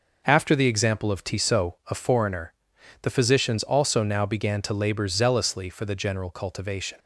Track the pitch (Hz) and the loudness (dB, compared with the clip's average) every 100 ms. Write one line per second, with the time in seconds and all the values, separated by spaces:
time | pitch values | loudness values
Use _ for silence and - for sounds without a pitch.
0 | _ _ - 151 - 147 131 107 113 107 | _ _ 4 4 4 2 4 4 2 2
1 | 107 98 - 107 - 113 87 - - - | -2 -4 -4 -4 2 2 0 -6 -10 -6
2 | - 123 104 92 82 _ _ _ - - | 0 2 2 -4 -10 _ _ _ -20 -8
3 | - - 117 135 - 110 - 135 143 120 | -4 0 2 2 2 -2 0 0 2 0
4 | 107 101 101 107 107 104 - 104 104 107 | 0 0 0 0 -2 -2 -4 -2 -2 0
5 | 101 95 120 123 - - 92 - 104 98 | -2 2 2 2 0 -4 -10 -8 -6 -4
6 | 104 95 92 - 95 - 95 98 - - | -4 -4 -8 -8 -8 -8 -8 -6 -8 -12